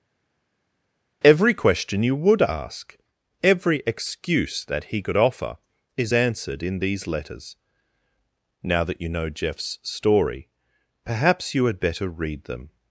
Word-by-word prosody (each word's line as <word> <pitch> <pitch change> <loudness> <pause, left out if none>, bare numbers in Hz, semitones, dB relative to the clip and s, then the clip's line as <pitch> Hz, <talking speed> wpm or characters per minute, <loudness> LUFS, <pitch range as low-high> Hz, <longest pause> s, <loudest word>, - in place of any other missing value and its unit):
"Every 190 +11 +8
question 100 - +1
you 130 +3 +1
would 205 +9 +4
ask, - - -4 0.5
every 175 -5 +4
excuse 115 - -2
that - - -5
he 105 - -5
could 95 - -4
offer, - - +1 0.4
is 120 -2 -1
answered 120 - 0
in 95 +1 -4
these 95 +1 -3
letters. 75 -3 -8 1.1
Now 85 -1 +1
that - - -7
you 85 - -6
know 80 -1 -4
Jeff's - - -5
story 105 -1 0 0.6
perhaps 145 +9 +1
you 125 -2 +3
had 110 -6 -2
better 95 +3 -2
read 80 -4 -7
them." 65 +5 -11
100 Hz, 130 wpm, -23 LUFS, 85-130 Hz, 1.1 s, Every